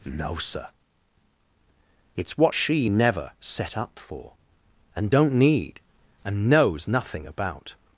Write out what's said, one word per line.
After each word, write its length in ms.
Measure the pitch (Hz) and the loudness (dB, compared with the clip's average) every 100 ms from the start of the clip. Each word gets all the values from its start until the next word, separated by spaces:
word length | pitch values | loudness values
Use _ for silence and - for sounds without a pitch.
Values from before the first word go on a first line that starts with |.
no, 300 | 69 71 78 | -10 -8 -6
sir. 320 | 80 - - - _ _ _ _ _ _ _ _ _ _ _ _ _ _ | -4 -2 -4 -6 _ _ _ _ _ _ _ _ _ _ _ _ _ _
It's 220 | - - - | -6 -6 2
what 180 | 160 | 2
she 360 | - - 156 117 | 2 0 0 2
never 460 | 104 120 90 65 _ | 4 2 0 -10 _
set 360 | - - 101 107 | -4 -2 -2 -6
up 220 | - - | -8 -12
for, 340 | - 71 - _ _ _ _ _ _ | -16 -14 -14 _ _ _ _ _ _
and 160 | - 104 | -6 2
don't 260 | 135 156 | 4 4
need, 460 | 127 139 147 69 - _ _ _ _ | 4 4 4 -2 -14 _ _ _ _
and 240 | 101 101 107 | -6 -2 4
knows 380 | 156 120 76 - | 4 4 0 -2
nothing 400 | 123 - 80 76 | -2 -2 -10 -10
about. 480 | 78 98 73 - - _ | -4 -4 -4 -14 -20 _